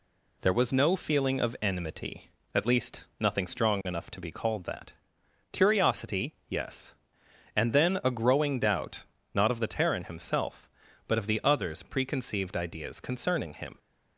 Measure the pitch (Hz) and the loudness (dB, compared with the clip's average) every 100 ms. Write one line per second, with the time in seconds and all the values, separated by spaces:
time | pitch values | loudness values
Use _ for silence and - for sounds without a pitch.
0 | _ _ _ _ 92 95 127 131 147 185 | _ _ _ _ 2 4 2 4 4 2
1 | - 147 135 131 117 120 101 92 85 - | 2 2 2 2 0 0 -2 0 -4 -6
2 | - - - _ _ 104 107 123 - - | -10 -10 -16 _ _ 0 2 2 0 -10
3 | - _ 107 - 90 - 113 101 92 87 | -16 _ 0 0 -4 0 2 2 -2 -4
4 | - - 85 - 113 110 90 - - - | -6 -8 -8 -2 -2 -2 -4 -8 -12 -20
5 | _ _ _ _ _ - 196 214 151 - | _ _ _ _ _ 2 4 6 2 2
6 | - 92 131 _ _ 85 65 - - _ | -4 -4 -4 _ _ -4 -4 -10 -14 _
7 | _ _ _ - - - 120 131 170 190 | _ _ _ -20 -4 0 2 4 4 2
8 | 131 117 117 139 147 131 107 90 - - | 0 2 2 4 2 2 2 2 -2 -10
9 | - _ _ 101 107 117 110 - 165 104 | -16 _ _ 2 2 2 -2 0 0 0
10 | - 85 - 147 101 - - _ - - | -6 -8 -2 -2 -2 -8 -20 _ -20 -20
11 | - 110 101 110 135 143 92 78 - 139 | 0 0 2 2 2 2 0 -6 -4 -4
12 | 131 139 - 101 92 92 87 82 73 65 | -2 -4 -2 -4 -2 -2 -4 -6 -8 -8
13 | - 127 - 170 85 73 67 - _ _ | -6 -2 0 0 -4 -8 -12 -12 _ _
14 | _ | _